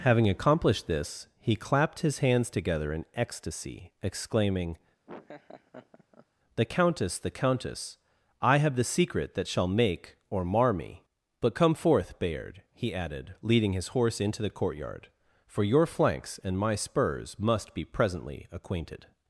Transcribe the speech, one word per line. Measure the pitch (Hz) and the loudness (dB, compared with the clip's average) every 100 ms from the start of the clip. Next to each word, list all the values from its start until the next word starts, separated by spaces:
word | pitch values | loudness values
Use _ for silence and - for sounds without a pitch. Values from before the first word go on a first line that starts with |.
Having | 135 113 110 | 6 6 4
accomplished | 92 147 156 151 107 - | 4 2 4 4 2 0
this, | 78 76 - - _ | -2 -2 -10 -18 _
he | - | -2
clapped | 107 - 139 160 - | -2 2 2 2 0
his | 156 - | -2 2
hands | 135 123 117 | 2 4 2
together | - 87 78 76 | -2 0 -2 -2
in | 78 - | -4 -6
ecstasy, | - 120 - - - - 64 90 _ | -6 -6 -6 -10 -10 -12 -12 -18 _
exclaiming, | 101 - - 113 101 95 85 80 _ _ - - _ 156 _ - _ 127 _ - _ - _ _ _ - | -8 -6 -2 0 2 0 -4 -8 _ _ -18 -18 _ -20 _ -20 _ -20 _ -20 _ -20 _ _ _ -2
"The | |
Countess | 113 - 175 165 95 - | 0 4 2 2 -2 -2
the | 90 | -8
Countess! | - 131 123 73 57 - - _ _ _ _ | -2 0 0 -4 -10 -14 -16 _ _ _ _
I | 117 143 | 2 4
have | 151 | 4
the | 123 | 2
secret | 117 - 180 90 71 | 0 2 0 0 -2
that | - 90 | -4 -2
shall | - 90 | 0 2
make | 101 113 82 - _ _ | 2 2 0 -10 _ _
or | 98 | -4
mar | 87 104 127 | 0 2 2
me. | 92 55 95 _ _ _ _ | 0 -6 -16 _ _ _ _
But | 120 | -2
come | - 165 | 2 2
forth, | 156 170 123 - - | 4 2 2 0 -6
Bayard," | 92 71 50 - _ | -4 -4 -10 -16 _
he | _ 117 | _ -6
added, | 92 82 71 64 90 | -4 -6 -8 -12 -8
leading | 107 117 107 | 2 4 4
his | 92 - | 0 -2
horse | 131 117 - | 0 0 0
into | 101 - | -2 -2
the | 104 | -6
courtyard, | - 95 73 64 50 - _ _ _ _ | -2 -4 -4 -10 -10 -18 _ _ _ _
"for | - | -2
your | 104 139 165 | 2 4 2
flanks | - 143 69 - - | 2 2 2 -8 -10
and | 95 92 | -4 -2
my | 107 | 0
spurs | 104 - 151 104 65 57 - | -2 -2 0 0 -2 -10 -4
must | 107 110 - - | 0 0 -2 -10
be | 78 | -8
presently | - 110 90 60 67 - | 0 0 0 -8 -12 -12
acquainted." | 87 - 90 73 - - _ | -14 -6 -6 -6 -14 -18 _